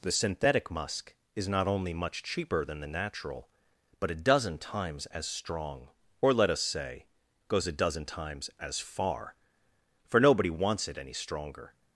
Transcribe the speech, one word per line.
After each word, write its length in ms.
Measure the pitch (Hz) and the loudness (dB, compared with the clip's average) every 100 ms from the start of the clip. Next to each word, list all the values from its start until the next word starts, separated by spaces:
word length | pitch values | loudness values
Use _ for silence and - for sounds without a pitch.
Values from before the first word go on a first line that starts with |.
The 100 | 92 | 0
synthetic 600 | - 104 92 123 143 - | 0 0 2 4 2 0
musk 420 | 82 73 - - _ _ | -6 -6 -8 -12 _ _
is 120 | - 98 | -6 0
not 200 | 98 92 | 2 2
only 260 | 101 90 | 2 0
much 300 | 85 85 - | -2 -4 -6
cheaper 420 | - - 165 85 | -6 -6 -2 -2
than 140 | 73 76 | -2 -6
the 80 | 73 | -6
natural, 640 | 80 104 - 76 - - _ _ _ _ _ | -4 -4 -6 -8 -10 -12 _ _ _ _ _
but 100 | 90 | -4
a 60 | |
dozen 420 | 82 85 139 110 78 | 0 6 6 4 -6
times 480 | - 104 90 73 - | -6 -4 -4 -6 -8
as 200 | 82 - | -8 -6
strong, 640 | - - 82 76 67 62 _ _ _ | -8 -4 -4 -4 -8 -16 _ _ _
or 120 | 135 | 4
let 160 | 120 98 | 6 6
us 120 | 78 | 4
say, 440 | - 78 65 64 - _ _ _ _ | 0 -4 -6 -10 -18 _ _ _ _
goes 200 | 101 90 | 0 0
a 40 | |
dozen 340 | 78 87 78 | 0 0 0
times 440 | 73 - 78 71 - _ | -8 -8 -8 -8 -12 _
as 200 | 73 69 | -8 -8
far, 560 | - - 92 71 - - _ _ _ _ _ _ _ | -8 -2 -2 -2 -8 -16 _ _ _ _ _ _ _
for 120 | 117 | 6
nobody 300 | 139 120 90 | 8 8 4
wants 380 | 80 98 107 - | 2 0 0 -4
it 100 | 76 | -8
any 160 | 67 | -10
stronger. 600 | - - 78 76 69 - _ _ | -10 -6 -6 -6 -12 -18 _ _